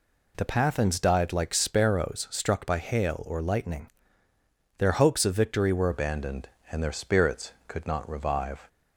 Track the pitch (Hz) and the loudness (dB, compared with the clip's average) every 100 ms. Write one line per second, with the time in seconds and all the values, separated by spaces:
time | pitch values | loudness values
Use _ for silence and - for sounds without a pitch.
0 | _ _ _ - - 120 143 139 101 85 | _ _ _ -8 -2 2 2 2 0 4
1 | 95 90 87 87 82 - - 107 110 95 | 4 4 2 0 -2 -2 0 2 4 2
2 | - - - - - 101 - 85 - 117 | -2 -6 -8 -4 -2 -2 0 -4 -2 0
3 | 90 - - 82 82 107 87 78 82 _ | 0 -2 -6 -4 -2 -2 -4 -8 -10 _
4 | _ _ _ _ _ _ _ - 98 87 | _ _ _ _ _ _ _ 0 0 4
5 | 151 - 104 95 110 107 98 92 90 85 | 4 4 0 2 0 2 2 2 0 0
6 | 76 76 71 67 - _ - 80 78 - | -2 -2 -6 -8 -12 _ -8 -4 -2 -4
7 | - 95 80 62 - _ - - 80 76 | 2 4 4 0 -12 _ -12 -8 -4 -6
8 | - 73 73 71 67 73 - _ _ | -6 -6 -2 -2 -4 -10 -16 _ _